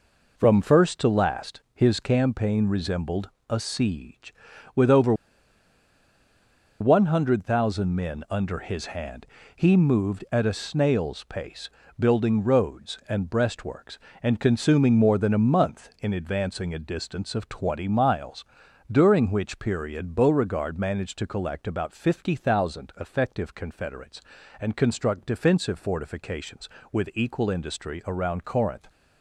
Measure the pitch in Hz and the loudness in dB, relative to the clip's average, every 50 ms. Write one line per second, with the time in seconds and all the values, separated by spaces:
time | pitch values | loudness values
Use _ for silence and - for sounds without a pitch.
0 | _ _ _ _ _ _ _ _ - 117 107 101 - - 147 165 180 170 - - | _ _ _ _ _ _ _ _ 4 6 6 6 6 6 6 6 6 4 0 0
1 | - 120 104 104 98 80 65 - - - _ - _ _ _ - 123 123 107 - | 0 2 4 4 2 0 0 -4 -10 -14 _ -20 _ _ _ 2 4 4 4 2
2 | _ - 127 127 131 131 117 - 110 107 104 107 107 101 98 98 85 90 90 87 | _ 0 2 2 2 0 0 -2 -2 0 0 0 0 0 0 -2 -2 -2 -4 -4
3 | 85 80 85 98 101 - _ _ _ - 113 110 - - - - 127 104 85 71 | -4 -4 -4 -4 -6 -8 _ _ _ -6 -6 -6 -6 -8 -4 -2 -2 -2 -2 -6
4 | 65 - - _ - - _ _ - - - - - - _ 131 127 120 139 139 | -10 -16 -20 _ -20 -20 _ _ -20 -20 -20 -20 -20 -4 _ 2 6 6 6 6
5 | 123 123 113 - _ _ _ _ _ _ _ _ _ _ _ _ _ _ _ _ | 6 4 0 0 _ _ _ _ _ _ _ _ _ _ _ _ _ _ _ _
6 | _ _ _ _ _ _ _ _ _ _ _ _ _ _ _ _ 104 120 156 196 | _ _ _ _ _ _ _ _ _ _ _ _ _ _ _ _ 4 4 6 6
7 | 208 156 160 165 151 127 123 107 - - 117 117 117 110 95 101 101 90 90 90 | 6 4 2 0 2 2 0 0 0 0 0 2 2 0 0 0 -2 0 0 -2
8 | 90 82 76 76 76 _ 98 101 98 87 90 - - - 98 80 - - - 87 | -4 -4 -8 -10 -8 _ -4 -4 -2 -4 -4 -8 -6 -8 -8 -8 -8 -10 -10 -10
9 | 78 67 60 60 - _ - - - - _ - - 175 190 190 165 143 127 107 | -10 -10 -12 -16 -20 _ -20 -20 -20 -20 _ 0 2 4 6 6 4 4 2 2
10 | 98 98 101 98 - _ - 120 107 110 101 - - - - 151 143 147 135 104 | 2 0 -4 -6 -8 _ -2 0 0 0 -4 -4 -10 -6 -2 0 2 2 2 0
11 | 85 73 - - - _ - 95 73 - - - - - _ _ _ - _ - | -2 -4 -8 -12 -18 _ -10 -10 -10 -10 -14 -18 -18 -18 _ _ _ -20 _ 0
12 | 113 120 120 113 113 113 110 110 98 120 131 127 101 73 69 - - - - - | 2 2 4 4 2 2 2 2 2 4 4 4 2 0 -6 -14 -16 -16 -16 -16
13 | _ - 107 104 95 85 - 117 120 113 - - - 113 - - _ - - _ | _ -4 -4 -4 -4 -2 0 0 0 0 -2 -8 -12 -12 -12 -12 _ -20 -20 _
14 | - - - - - 120 117 104 - 131 120 113 - 151 151 147 135 127 117 113 | -20 -20 -16 -4 -2 -2 0 2 2 2 2 4 4 4 4 6 6 6 6 6
15 | 110 107 104 101 107 104 107 107 107 120 151 185 147 90 - - - - _ _ | 6 6 4 4 2 2 2 2 2 4 4 2 2 0 -2 -14 -20 -20 _ _
16 | - 104 98 92 80 82 98 98 98 95 - - 95 87 82 82 78 - 90 80 | -6 -4 -4 -4 -4 -4 -4 -2 -2 -4 -6 -6 -6 -6 -6 -8 -8 -8 -8 -8
17 | - - - 87 98 - - 113 - _ - - 98 87 76 - 90 98 104 117 | -8 -8 -8 -8 -8 -6 -8 -8 -8 _ -10 -6 -4 -4 -4 -4 -4 -2 0 2
18 | 131 135 104 73 69 - - - - _ _ _ - _ _ _ _ - 107 135 | 2 2 0 -2 -6 -14 -16 -20 -20 _ _ _ -20 _ _ _ _ 0 2 4
19 | 165 196 208 170 120 92 101 104 92 - - _ - 113 95 82 76 76 76 76 | 6 6 6 4 2 0 0 -2 -4 -4 -10 _ -6 -4 -4 -4 -6 -8 -8 -10
20 | 87 87 82 98 123 143 156 147 120 92 87 78 73 76 80 87 98 95 101 98 | -10 -6 0 2 2 4 4 2 0 -2 -2 -4 -4 -6 -4 -4 -4 -4 -4 -4
21 | 95 - - - 110 - - 104 92 78 71 - - 107 82 90 80 78 - - | -6 -8 -8 -10 -8 -6 -6 -6 -6 -6 -8 -8 -10 -8 -6 -6 -8 -8 -10 -4
22 | - 165 170 - _ - 165 127 _ 123 113 104 92 82 78 76 - - - - | -2 -2 -2 -2 _ -4 -4 -2 _ 0 2 2 0 -2 -4 -10 -16 -18 -14 -14
23 | 101 - _ 139 131 - _ - 87 - _ - 95 82 - - - 73 67 64 | -14 -6 _ -4 -4 -2 _ -8 -8 -8 _ -12 -12 -12 -8 -10 -10 -10 -10 -14
24 | 65 - - - _ - - - - - - - 104 110 107 - 139 120 113 - | -18 -18 -20 -20 _ -20 -20 -20 -20 -20 -14 -6 -6 -6 0 0 0 0 0 0
25 | - 117 104 92 _ - 117 - - 160 185 180 - - 92 - - 101 92 80 | -2 -2 -2 -2 _ -8 -8 0 2 2 2 2 0 -4 -8 -6 -4 -4 -4 -4
26 | 73 - - 71 - - 92 76 - - - - - - - - - _ - 110 | -6 -8 -12 -14 -10 -10 -10 -10 -10 -14 -18 -18 -20 -20 -20 -20 -18 _ -4 -4
27 | 98 85 _ 113 117 120 - - 117 104 95 87 76 76 - - - 76 76 85 | -4 -4 _ -4 -4 -4 -2 -4 -2 -2 -2 -4 -4 -8 -10 -10 -10 -10 -10 -8
28 | - 98 92 90 90 90 85 90 - - - 123 117 87 65 - _ - _ _ | -8 -6 -4 -4 -2 -2 -4 -6 -8 -4 -2 -2 -2 -2 -4 -10 _ -20 _ _
29 | _ _ _ _ | _ _ _ _